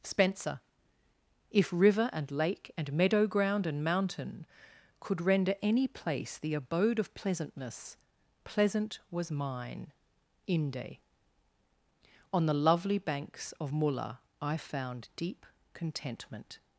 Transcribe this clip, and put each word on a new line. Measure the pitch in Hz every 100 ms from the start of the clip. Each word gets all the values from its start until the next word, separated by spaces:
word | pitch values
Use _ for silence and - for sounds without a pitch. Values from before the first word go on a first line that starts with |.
Spenser. | - - 185 196 151 135 _ _ _ _ _ _ _ _ _
If | 208 -
river | 175 202 202 233
and | 160 139
lake | 143 160 - - -
and | 139
meadow | 147 185 208 214
ground | 202 196 208 175
and | 147
mountain | 156 180 196 - 131 - 160 - - - _ _
could | - 175
render | 175 190 185 196
any | 208 233 262
place | - - 135 - -
the | 156
abode | 151 131 165 220 220
of | 202
pleasantness, | - 202 170 151 - 127 - - - _ _ _ _
pleasant | - - 208 214 214 - _
was | 170 165
mine, | 147 143 127 120 120 - _ _ _ _ _ -
inde! | 170 147 123 - - _ _ _ _ _ _ _ _ _ _ - - _
On | 185
the | 160
lovely | 147 151 175 196 202
banks | 165 143 147 - - -
of | 143
Mulla | 151 151 127 113 123 _ _
I | 147 156
found | - 139 127 123 - -
deep | 175 - - _ _
contentment. | - 165 - 135 117 - 107 - - _